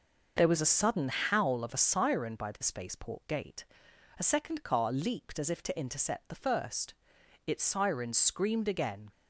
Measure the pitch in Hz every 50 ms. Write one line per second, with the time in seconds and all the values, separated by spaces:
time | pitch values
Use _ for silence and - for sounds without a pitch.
0 | _ _ _ _ _ _ _ - 170 165 170 160 156 151 - - 208 220 233 185
1 | 139 127 - - - - 202 214 196 139 127 120 117 120 - - - - - 185
2 | 214 277 285 165 120 113 113 - 110 104 107 - - - - - 92 92 - -
3 | - - 107 - _ - 156 139 - - - - - _ - - - - - -
4 | - - - - 175 - - 294 - - 330 294 _ - - 117 117 110 127 135
5 | 165 233 240 160 _ - - - 147 131 127 - - - - - 135 127 - 139
6 | - - 139 - _ _ - - - 269 240 156 - 104 - - - - - _
7 | _ _ - - - _ - _ _ - 147 - - - - 196 196 202 160 123
8 | 120 117 117 - - - - - 185 214 220 226 214 202 185 175 147 113 98 101
9 | 107 104 _ _ _